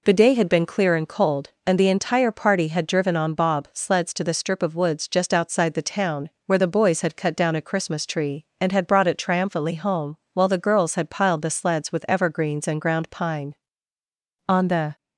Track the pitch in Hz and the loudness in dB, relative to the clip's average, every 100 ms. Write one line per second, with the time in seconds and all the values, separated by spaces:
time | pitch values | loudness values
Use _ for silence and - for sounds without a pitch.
0 | - 190 226 254 185 175 170 - 185 165 | 4 6 6 6 2 2 0 0 2 2
1 | 160 - 175 143 143 _ - 185 190 190 | -2 0 0 0 -6 _ 0 2 4 2
2 | - 247 240 - 214 190 156 170 160 185 | 0 0 0 0 0 2 0 -2 0 0
3 | 190 170 160 160 165 151 - - - 185 | 0 0 -2 0 0 0 -4 -12 0 0
4 | 170 - 170 160 - 190 170 160 180 156 | 0 -4 -4 -2 -4 -2 -2 0 -2 -2
5 | - 180 180 180 165 - 165 156 - 208 | -2 -2 0 0 0 0 0 -2 -6 -4
6 | 190 147 151 _ - 190 185 202 214 160 | -4 -4 -8 _ 0 2 2 4 2 2
7 | 170 - 180 160 170 160 - 196 - 151 | -2 -2 -4 0 0 0 -4 -6 -4 -6
8 | - 165 147 143 _ _ 185 196 175 196 | -4 -4 -4 -6 _ _ 0 0 4 4
9 | 180 - - 175 190 170 151 160 196 180 | 4 0 -2 -2 -2 -2 -4 -4 -2 -2
10 | 147 151 _ 185 185 185 208 208 165 - | -4 -10 _ 0 0 0 2 2 2 -2
11 | 156 - 196 160 160 - 180 160 - 165 | -6 0 0 2 -2 -2 -2 -2 -2 -6
12 | - 190 180 156 156 147 165 156 165 160 | -2 0 0 0 -2 -2 -4 -4 -2 -2
13 | 165 - 170 156 143 - _ _ _ _ | -4 -6 -6 -4 -8 -14 _ _ _ _
14 | _ _ _ _ - 185 185 170 151 - | _ _ _ _ 0 2 2 0 -2 -8
15 | _ | _